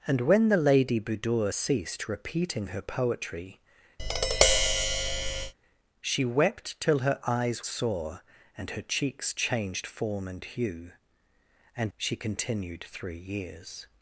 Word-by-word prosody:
And 135 -4 +2
when 200 - +6
the 205 - +6
Lady 135 -6 +5
Budur 110 -1 -1
ceased - - -1
repeating 165 - -4
her 95 +1 -6
poetry, 95 -8 -4 2.4
she 135 - +1
wept 150 - +1
till 150 -4 +3
her 140 +1 +1
eyes 120 -1 -1
sore - - -3 0.3
and - - -8
her - - -6
cheeks 140 -2 -1
changed 100 -6 -1
form 100 -4 -5
and 90 -1 -10
hue, 90 -8 -6 0.8
and 110 -5 -3
she - - -1
continued 100 -5 -4
three 85 -3 -9
years. 95 0 -9
115 Hz, 115 wpm, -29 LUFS, 95-135 Hz, 2.4 s, when